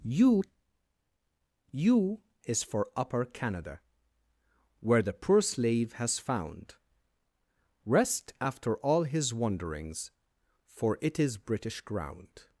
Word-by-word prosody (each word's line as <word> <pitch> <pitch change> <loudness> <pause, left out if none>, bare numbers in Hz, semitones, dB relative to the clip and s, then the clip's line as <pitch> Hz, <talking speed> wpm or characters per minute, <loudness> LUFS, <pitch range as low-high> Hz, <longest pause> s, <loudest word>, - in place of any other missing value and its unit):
U 205 - +6 1.3
U 210 - +3 0.2
is 115 -2 0
for 105 -2 -3
Upper 125 -1 -1
Canada, 115 -8 -7 1.0
Where 115 0 +4
the 100 - -3
poor 200 +3 +5
slave 115 - +1
has 120 0 0
found - - -6 1.1
Rest 245 +3 +3
after 130 -4 -2
all 155 +5 +3
his 150 -4 0
wanderings, 85 -9 -4 0.6
For 110 -2 -2
it 155 +1 -2
is 140 -8 +2
British 110 +2 -5
ground! 100 - -10
120 Hz, 105 wpm, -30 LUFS, 110-155 Hz, 1.3 s, U